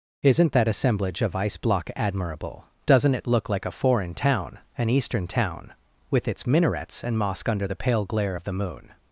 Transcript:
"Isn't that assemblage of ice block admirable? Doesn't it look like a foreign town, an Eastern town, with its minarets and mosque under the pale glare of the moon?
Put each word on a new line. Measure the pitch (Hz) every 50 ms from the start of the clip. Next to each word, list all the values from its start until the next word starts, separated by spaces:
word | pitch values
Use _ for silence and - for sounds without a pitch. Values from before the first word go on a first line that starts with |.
| _ _ _ _ -
"Isn't | 139 120 156 175 151 -
that | 131 113
assemblage | 113 110 - - 131 110 95 98 92 90 -
of | 120 98 85
ice | 95 101 104 -
block | - - 117 101 90 - - -
admirable? | - 117 101 92 98 90 85 78 76 - 82 80 - - _ _ _ _
Doesn't | - 139 127 117 143 131
it | 113 -
look | 120 120 113 - -
like | 104 95 -
a | 92
foreign | - - - 131 127 110 92 87 82
town, | - - 139 131 101 85 - - - - _ _
an | - 120 113
Eastern | 120 139 - - - 107 90
town, | 87 - - 110 90 82 - - - - _ _ _ _ _ _ _
with | 143 127 -
its | 117 101 - -
minarets | 120 131 165 175 123 87 76 - - - - -
and | 120 117
mosque | 110 107 98 95 - - -
under | 107 101 101
the | 95 95
pale | _ - 127 120 110 104
glare | - 110 107 104 98 92
of | 87 -
the | -
moon? | 92 95 101 90 73 60 - 55 - _ _ _